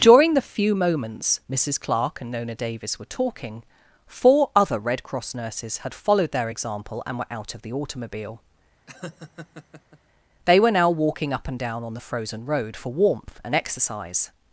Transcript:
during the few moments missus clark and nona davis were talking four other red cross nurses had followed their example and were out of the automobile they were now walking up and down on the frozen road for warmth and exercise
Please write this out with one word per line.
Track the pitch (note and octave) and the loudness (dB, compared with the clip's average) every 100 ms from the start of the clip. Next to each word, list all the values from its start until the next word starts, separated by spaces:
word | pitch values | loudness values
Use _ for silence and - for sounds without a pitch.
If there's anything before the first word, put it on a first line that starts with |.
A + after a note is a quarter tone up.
during | A3+ B3+ E4 | 12 10 8
the | D4 | 2
few | - - G#3 | 0 -2 0
moments | G3 F3 D#3+ A2+ A2 - - - | 2 0 0 -4 -6 -4 -4 -4
missus | C3 - C#3 | -4 -2 -4
clark | - A#2 C3 - | -2 0 0 -4
and | A#2+ | -8
nona | A#2+ A#2 | -8 -8
davis | A2+ A#2 A2+ G#2+ - | -6 -6 -6 -10 -10
were | G#2+ | -12
talking | - B3+ - A2 A2 _ _ _ _ _ | -4 -4 -4 -12 -12 _ _ _ _ _
four | - B3+ C#4+ C#4+ | 4 6 6 4
other | G3+ G3 A2+ | 2 2 0
red | A2+ B2+ | -2 -4
cross | - - - | -4 -10 -8
nurses | B2+ A2+ - A2+ - | -10 -8 -8 -10 -8
had | C3+ | -10
followed | - - G#3 D#3+ | -4 2 2 2
their | C3+ A#2 | -2 -4
example | A2+ A#2 G#2 - A#2 - | -6 -8 -8 -8 -10 -8
and | B2 | -8
were | - | -8
out | A#2 G#2 | -8 -10
of | G#2+ | -12
the | A2+ | -8
automobile | C3+ D3 C3 A2+ A2 G#2 A2+ _ _ _ _ - - F3 _ D#3+ - D#3+ D#3 _ D3+ _ D3 _ _ _ _ | -8 -6 -8 -8 -8 -10 -12 _ _ _ _ -20 -16 -16 _ -20 -20 -18 -20 _ -20 _ _ _ _ _ _
they | - F3+ | 4 6
were | A#3 | 6
now | G3+ F3 | 4 4
walking | E3 D#3 - D3 | 4 0 0 -4
up | B2+ - | -4 -6
and | B2 | -6
down | B2 A#2 | -6 -6
on | A#2 | -8
the | A2+ - | -10 -6
frozen | A#2+ A2 A2 B2 | -6 -6 -8 -4
road | D3 A2 - | -2 -4 -8
for | B2+ | -8
warmth | C3+ G3+ B2 - - | 2 2 2 -8 -14
and | B2+ | -2
exercise | D3+ - - - G#2+ F2 F#2 - _ _ | -2 -2 -6 -6 -6 -8 -8 -8 _ _